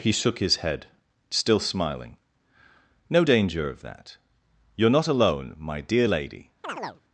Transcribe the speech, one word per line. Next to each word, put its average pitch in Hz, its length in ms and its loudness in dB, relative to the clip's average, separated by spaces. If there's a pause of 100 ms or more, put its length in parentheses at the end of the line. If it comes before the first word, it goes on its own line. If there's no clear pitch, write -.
He 113 100 2
shook - 280 0
his 92 160 0 (100)
head, 73 220 -4 (420)
still - 300 2
smiling. 69 580 -6 (880)
"No 170 160 4
danger 95 480 2
of 64 120 -12
that! - 340 -18 (640)
You're 113 200 4
not 160 120 0
alone, 85 480 2
my 76 240 -8
dear 117 260 2
lady. 78 460 -4 (640)